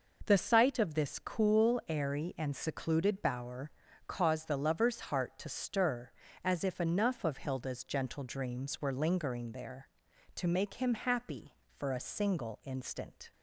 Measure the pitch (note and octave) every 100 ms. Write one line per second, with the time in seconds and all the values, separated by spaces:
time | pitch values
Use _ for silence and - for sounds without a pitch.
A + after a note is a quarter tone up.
0 | _ _ - G3 - A3+ C4 B3+ F#3 D3+
1 | D3 - - - G#3+ G#3+ A3+ B3 - D#3
2 | C#3 C#3+ E3 - D3 C#3 - - - D#3+
3 | F#3 F#3+ D3 B2 B2 B2 D3+ - - -
4 | - - E3+ D#3 - C#3 D3 E3 A#3+ A#3
5 | - C#3 B2+ - - - - G3 F3 A#2+
6 | A#2+ - - - F#3 F3+ F#3+ - E3 F3
7 | A#3 B3+ E3+ C#3 - C3+ C3 B2+ - C#3+
8 | C3 - B2+ C3+ B2+ B2 C3+ - C#3 C3
9 | D#3 F3+ D3 A#2+ A#2+ A#2 A#2 C3 - _
10 | _ _ - - E3+ F3 G3+ - B3+ A#3
11 | - B3 - B2+ - _ _ - C#3 B2+
12 | - - G3+ F3 A2+ G#2+ C3+ C3 - -
13 | - _ - _